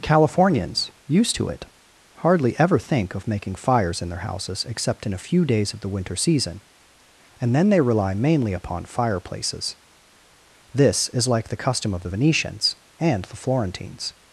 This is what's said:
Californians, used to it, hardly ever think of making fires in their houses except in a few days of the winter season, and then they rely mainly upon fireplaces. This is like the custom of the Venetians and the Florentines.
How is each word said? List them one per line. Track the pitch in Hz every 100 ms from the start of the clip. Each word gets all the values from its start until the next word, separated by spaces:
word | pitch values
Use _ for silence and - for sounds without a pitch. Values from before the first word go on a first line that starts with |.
Californians, | - 156 151 - 190 135 78 - - - -
used | 170 233
to | - 101
it, | 85 - _ _ _ _ -
hardly | 156 180 123 -
ever | 170 -
think | - 135 92
of | 104 -
making | 104 -
fires | 95 - 123 87 -
in | 87
their | 90
houses | 95 92 - 92 -
except | 110 - 117
in | 110
a | 92
few | - 180
days | 156 107 101
of | 107
the | 101
winter | 98 92
season, | 87 - 147 87 82 _ _ _ _ _ _ _ _
and | 120
then | 131 202
they | 196
rely | 123 110 95
mainly | 98 143 160 110
upon | 90 - 87
fireplaces. | 90 - 117 92 - - - - - - _ _ _ _ _ _ _ _ _
This | 127 131 - -
is | 127 123
like | 113 -
the | 113
custom | - 117 110
of | 90
the | 92
Venetians | 95 151 151 - 98 - - _ _
and | 160 107 90
the | -
Florentines. | - 131 95 - - - - - _